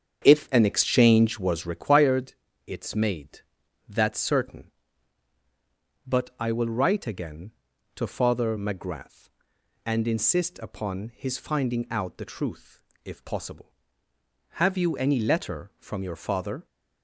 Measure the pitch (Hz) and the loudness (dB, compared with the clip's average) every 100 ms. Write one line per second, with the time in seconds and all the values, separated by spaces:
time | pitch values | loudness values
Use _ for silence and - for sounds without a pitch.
0 | _ _ 139 151 - 123 107 - - - | _ _ 8 8 6 4 4 2 0 6
1 | 117 113 110 - 92 82 85 85 - 143 | 8 8 4 0 -2 -2 -4 -8 2 4
2 | 139 131 135 _ _ _ - 92 - 107 | 4 2 -4 _ _ _ -12 -10 -6 -2
3 | 107 85 71 - _ _ _ _ - 107 | 0 -2 -10 -20 _ _ _ _ -8 0
4 | 107 - - 143 - - - _ _ _ | 0 -2 0 0 -2 -12 -18 _ _ _
5 | _ _ _ _ _ _ _ _ _ _ | _ _ _ _ _ _ _ _ _ _
6 | 127 127 123 - 117 113 117 113 143 208 | -2 -2 -2 -6 -4 -2 -2 0 0 0
7 | - 92 80 78 104 _ _ _ _ - | -4 -8 -8 -10 -14 _ _ _ _ -8
8 | 117 - 123 123 117 107 104 95 92 76 | -8 0 0 2 -2 -2 -4 -4 -6 -8
9 | - - _ _ _ _ _ _ - 113 | -12 -20 _ _ _ _ _ _ -4 -2
10 | 113 113 - 175 175 - 110 - 104 92 | 0 0 0 0 -2 -10 -16 -6 -6 -4
11 | 110 - 135 - - 151 131 120 120 117 | -10 -8 -8 -8 -4 -2 0 -2 -4 -4
12 | 92 - 104 - 139 82 - _ _ _ | -4 -8 -12 -6 -6 -6 -18 _ _ _
13 | - 87 - 101 - 87 - _ _ _ | -14 -14 -8 -8 -8 -16 -18 _ _ _
14 | _ _ _ _ _ - 185 185 175 147 | _ _ _ _ _ 0 0 2 -2 0
15 | 135 135 107 170 - 78 90 _ - 98 | 0 2 2 0 -2 -8 -10 _ -8 -6
16 | 95 82 - 98 95 131 - _ _ _ | -6 -6 -4 -4 -4 -8 -12 _ _ _